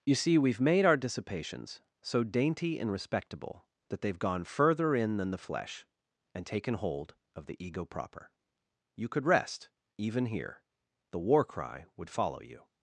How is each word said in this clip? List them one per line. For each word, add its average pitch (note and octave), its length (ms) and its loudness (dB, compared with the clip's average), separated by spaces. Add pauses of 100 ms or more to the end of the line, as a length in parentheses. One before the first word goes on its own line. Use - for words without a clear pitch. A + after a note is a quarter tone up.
You C#3 120 4
see E3 240 4
we've B2+ 200 4
made E3 240 6
our E3 140 8
dissipations G2 840 -6 (200)
so A#2+ 220 0
dainty D3 560 0
and A2 120 0
respectable - 760 -6 (220)
that G2+ 120 -4
they've G2 160 -2
gone F2+ 280 0
further D#3 500 2
in A2 220 2
than F#2+ 140 0
the F#2 60 -2
flesh, - 480 -8 (480)
and F#2 140 -10
taken G#2+ 280 -2
hold D#2 400 -4 (200)
of D#2 120 -12
the - 120 -10
ego F2+ 240 -8
proper. - 480 -10 (640)
You A2+ 140 -8
could C#3+ 160 -4
rest, - 440 0 (280)
even A2 300 0
here. G2 360 -6 (480)
The F2+ 80 -4
war B2 240 4
cry C#2 420 -8 (120)
would E2+ 120 -12
follow E2+ 320 -2
you." A#1+ 280 -20 (140)